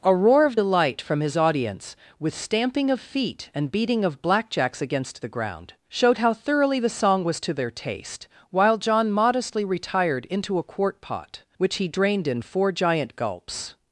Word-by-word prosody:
A 190 Hz, +1 st, +6 dB
roar 245 Hz, +11 st, +7 dB
of 270 Hz, -6 st, -1 dB
delight 185 Hz, -, +2 dB
from 150 Hz, -1 st, -2 dB
his 150 Hz, +2 st, -1 dB
audience, 135 Hz, -, 0 dB, 0.2 s
with 155 Hz, -1 st, -3 dB
stamping 255 Hz, +5 st, 0 dB
of 260 Hz, -3 st, +1 dB
feet 260 Hz, -6 st, -5 dB
and 145 Hz, 0 st, -3 dB
beating 230 Hz, +1 st, 0 dB
of 160 Hz, -8 st, -1 dB
blackjacks 185 Hz, -, 0 dB
against 135 Hz, -3 st, -4 dB
the 120 Hz, -, -8 dB
ground, 100 Hz, -7 st, -7 dB
showed 245 Hz, 0 st, +4 dB
how 230 Hz, 0 st, +3 dB
thoroughly 275 Hz, +3 st, +1 dB
the 235 Hz, -1 st, +1 dB
song 195 Hz, -4 st, +2 dB
was 170 Hz, -2 st, -2 dB
to 170 Hz, -, -3 dB
their 130 Hz, -5 st, -3 dB
taste, 115 Hz, -, -9 dB, 0.2 s
while 210 Hz, +4 st, +4 dB
John 220 Hz, +1 st, +2 dB
modestly 230 Hz, +1 st, +2 dB
retired 180 Hz, -7 st, -1 dB
into 195 Hz, 0 st, -2 dB
a 165 Hz, -, -1 dB
quart 195 Hz, +3 st, -3 dB
pot, -, -, -10 dB, 0.2 s
which 190 Hz, +1 st, +1 dB
he 195 Hz, -, -1 dB
drained 195 Hz, +1 st, 0 dB
in 120 Hz, -3 st, -1 dB
four 195 Hz, +9 st, 0 dB
giant 165 Hz, -, 0 dB
gulps. 90 Hz, -, -6 dB
190 Hz, 180 wpm, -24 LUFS, 150-225 Hz, 0.2 s, roar